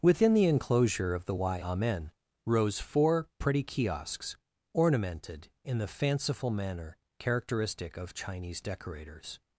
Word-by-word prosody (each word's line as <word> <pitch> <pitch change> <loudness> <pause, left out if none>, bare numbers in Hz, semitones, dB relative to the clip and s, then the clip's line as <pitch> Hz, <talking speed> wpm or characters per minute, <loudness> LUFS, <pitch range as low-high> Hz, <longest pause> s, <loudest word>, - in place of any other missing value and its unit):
Within 220 +6 +7
the 210 -3 +7
enclosure 120 - +3
of 90 0 -5
the 100 - -2
y 95 -1 -1
amen 90 -2 -2 0.3
rose 110 -3 +2
four 160 +2 +3
pretty 140 -1 +2
kiosks, 125 -6 -3 0.4
ornamented 90 - 0
in 125 -4 -3
the 105 - -2
fanciful 140 -2 -1
manner 95 -6 -5 0.2
characteristic 110 -8 -2
of 90 0 -9
Chinese 90 -3 -7
decorators. 80 -9 -10
105 Hz, 125 wpm, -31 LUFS, 90-135 Hz, 0.4 s, Within